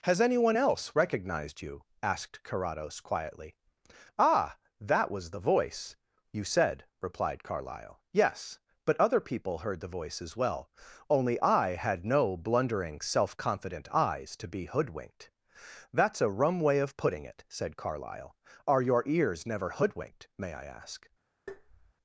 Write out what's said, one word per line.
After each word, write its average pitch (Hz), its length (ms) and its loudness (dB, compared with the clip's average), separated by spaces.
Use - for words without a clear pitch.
"Has 180 140 4
anyone 233 380 4
else 233 400 2
recognized 92 640 0
you?" 71 220 -8
asked - 420 -4
Carrados 80 580 -4
quietly. 80 560 -6
"Ah, 233 400 4
that 143 320 0
was 90 200 -6
the 92 100 -8
voice, 127 560 0
you 104 140 -4
said," 107 400 2
replied 87 420 -4
Carlyle. 64 580 -8
"Yes; - 460 0
but 117 120 2
other 220 220 4
people 95 380 -4
heard 85 240 -4
the 90 100 -10
voice 82 300 -8
as 87 160 -10
well. 101 340 -2
Only 123 320 4
I 135 340 2
had 92 300 -2
no 113 320 2
blundering, 101 640 0
self - 340 0
confident 92 560 -4
eyes 87 460 0
to - 100 -10
be 90 200 -6
hoodwinked." 101 640 -6
"That's 175 300 2
a 113 100 4
rum 151 300 2
way 143 180 4
of 139 160 -2
putting 80 300 -2
it," - 240 -16
said 82 260 -6
Carlyle. 65 640 -8
"Are 135 160 4
your 123 240 4
ears 135 400 0
never 98 260 -4
hoodwinked, - 680 -4
may 92 160 -6
I 65 100 -10
ask?" - 460 -16